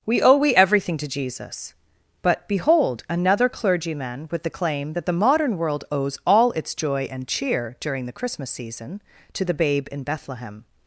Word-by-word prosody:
"WE 230 +2 +1
OWE 260 - +8
we 285 -2 +3
EVERYTHING 190 -2 +5
TO 150 0 -6
JESUS" 130 -3 -7 0.5
But, - - +1
behold! 205 - +2
another 190 +8 +3
clergyman 160 - -3
with 170 0 -4
the 165 - -2
claim 155 -4 -3
that 175 +1 -5
the 180 - +1
modern 245 - +2
world 150 -3 -2
owes 140 -1 -3
all 235 +4 +6
its 160 - -5
joy 140 -3 -2
and 130 0 -8
cheer, 120 -3 -2
during 135 -4 -4
the 125 - -9
Christmas 145 - -6
season, 115 - -9 0.3
"to 190 - -2
the 175 -1 -1
babe 145 -3 0
in 140 -1 -8
Bethlehem." 125 -7 -8
155 Hz, 175 wpm, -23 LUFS, 135-190 Hz, 0.5 s, OWE